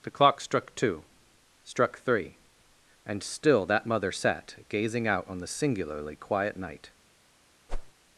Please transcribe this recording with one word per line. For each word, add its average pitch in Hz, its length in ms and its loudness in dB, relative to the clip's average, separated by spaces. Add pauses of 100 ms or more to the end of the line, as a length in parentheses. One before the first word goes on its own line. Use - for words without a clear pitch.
The - 80 -10
clock 143 300 6
struck - 320 -2
two, 87 300 -2 (600)
struck - 380 -2
three, 101 380 -2 (640)
and 101 160 -4
still 113 460 4
that 104 180 2
mother 104 260 0
sat - 440 -2 (120)
gazing 113 400 -2
out 98 200 0
on 92 100 -8
the 87 100 -8
singularly 76 680 -4
quiet 101 420 -2
night. 87 340 -12 (1300)